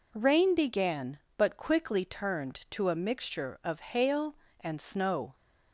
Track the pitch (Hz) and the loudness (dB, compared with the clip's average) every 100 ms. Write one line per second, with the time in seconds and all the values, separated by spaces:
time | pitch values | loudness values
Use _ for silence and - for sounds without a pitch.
0 | _ 220 254 311 381 339 285 202 185 151 | _ 0 4 6 6 4 2 2 0 0
1 | 127 147 _ - 202 - - 320 - 202 | -4 -8 _ 0 0 0 0 0 2 -2
2 | 190 - 202 175 135 - - - 190 165 | -2 -6 -4 -2 -4 -10 -10 -2 0 0
3 | 190 254 - - 131 - - 156 - 240 | -2 -4 -6 -6 -6 -6 -6 -6 -4 0
4 | 262 294 302 - _ _ 165 156 - 196 | 2 0 -4 -8 _ _ -8 -8 -6 -2
5 | 190 165 123 - _ _ _ | 0 -2 -4 -14 _ _ _